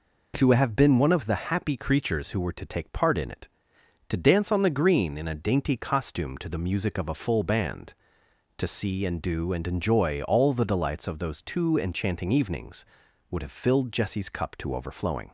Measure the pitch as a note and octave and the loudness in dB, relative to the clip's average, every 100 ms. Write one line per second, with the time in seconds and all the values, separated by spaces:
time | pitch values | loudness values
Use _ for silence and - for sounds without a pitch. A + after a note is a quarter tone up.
0 | _ _ _ - B2+ A#2+ B2+ G#2+ C#3+ B2 | _ _ _ 2 6 6 4 6 6 6
1 | C#3+ F3 G#2+ G2 - E3 - C3+ - C#3 | 6 2 0 -2 -2 -4 -2 -4 0 0
2 | - D2+ C#2 G2 F2 - D#2 F2 - - | 2 -4 -2 -2 -2 -6 -6 -6 -6 0
3 | E3 F#2+ B1+ - - _ _ _ _ _ | 0 0 -4 -10 -18 _ _ _ _ _
4 | _ F#2 E2 G3 G3+ G3+ G3 C#3 F3 D#3+ | _ 2 4 4 4 2 2 2 4 4
5 | E2+ C#2+ D#2+ D#2 G#2+ C3+ - B2+ - C#3 | 2 -2 -6 -4 0 0 0 -4 -2 -2
6 | - - C#2+ C2 - E2 F2 G2 G2+ F#2+ | -2 -4 -6 -6 -8 -4 -2 0 -2 -4
7 | D#2+ D#2 - A2+ E2+ A2 E2 G1+ - - | -6 -6 -2 0 0 0 -2 -6 -14 -20
8 | _ _ _ _ _ - F2+ - G2+ F#2+ | _ _ _ _ _ -6 -4 -2 -2 -2
9 | F#2+ E2+ F2 E2 E2+ F2 E2+ F2 G#2 A2+ | -2 -2 -2 -2 -2 -2 -2 -2 2 2
10 | E2 D2 C2 A2 C#3+ A#2+ G#2 F#2+ D2+ D#2 | 2 -2 0 2 2 2 0 0 0 -2
11 | - D#2 E2 D#2 - F3+ E3+ D#3+ F2 F2+ | -6 -4 -6 -6 -6 -2 0 0 0 -2
12 | G2 F2 F2+ C#3 G#2 C#2 C2 - - _ | -2 -2 0 0 0 -4 -8 -14 -16 _
13 | _ _ _ F2+ C#2 - B2+ C3 C3 A2+ | _ _ _ -8 -8 -2 2 2 2 -2
14 | G#2 G#2 G2 - - - D2 B1+ C2+ - | -2 -2 -6 -6 -8 -6 -6 -4 -6 -4
15 | F#2 C2+ G1+ | -4 -4 -6